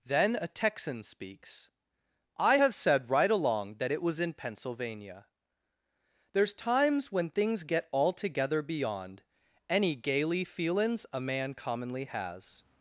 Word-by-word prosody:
Then 145 - +3
a 170 - -3
Texan 165 - -1
speaks." 95 -1 -9 0.7
I 275 - +7
have 275 -4 +6
said 135 -3 +3
right 165 +10 +5
along 110 - +1
that 125 +4 -3
it - - -1
was 170 -1 -1
in 170 -1 0
Pennsylvania." 120 -4 -8 1.1
There's 200 +1 +3
times 270 +5 +2
when 175 -4 -1
things 210 -1 0
get 165 +1 -1
altogether 155 -1 +1
beyond 105 - -5 0.5
any 185 -3 +3
gaily 145 +8 0
feelin's 205 +7 -1
a 130 - -4
man 135 +1 -3
commonly 125 +1 -5
has. 90 -8 -8
150 Hz, 130 wpm, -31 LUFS, 125-195 Hz, 1.1 s, I